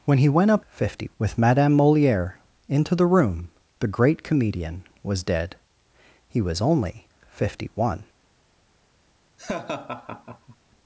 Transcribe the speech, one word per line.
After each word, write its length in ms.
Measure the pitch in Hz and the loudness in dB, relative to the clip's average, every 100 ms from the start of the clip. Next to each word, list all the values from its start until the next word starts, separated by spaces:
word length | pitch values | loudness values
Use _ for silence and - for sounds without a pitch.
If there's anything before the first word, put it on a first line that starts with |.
When 120 | - 139 | 2 2
he 120 | 143 | 4
went 220 | 151 208 | 4 2
up 140 | 214 - | 0 -2
fifty, 400 | - 104 - 110 _ | -6 -6 -4 -14 _
with 200 | 107 - | -4 2
Madame 360 | 117 131 143 | 2 4 4
Moliere, 600 | 147 143 151 143 101 90 - _ _ - | 4 4 4 2 2 -2 -8 _ _ -4
into 260 | 139 156 | -2 0
the 120 | 175 180 | 0 2
room, 420 | 185 120 85 87 _ _ _ | 4 2 -2 -10 _ _ _
the 80 | 117 | -6
great 340 | 98 127 160 | 2 2 2
comedian 640 | - 151 110 92 80 87 - _ | -2 0 0 -4 -8 -10 -16 _
was 220 | - 95 | -6 -6
dead. 320 | 87 85 85 - _ _ _ _ _ _ _ | -2 -4 -4 -12 _ _ _ _ _ _ _
He 140 | 123 | -4
was 180 | 90 85 | -2 -2
only 480 | 117 165 90 - _ _ _ | 0 0 -2 -10 _ _ _
fifty 400 | - 131 - - | -6 -6 -6 -12
one. 300 | - 120 92 - _ _ _ _ _ _ _ _ _ _ _ _ _ - 175 - 143 - 127 - - - 123 - 117 _ _ | -4 -4 -4 -12 _ _ _ _ _ _ _ _ _ _ _ _ _ -10 -10 -8 -12 -10 -14 -14 -18 -20 -20 -20 -20 _ _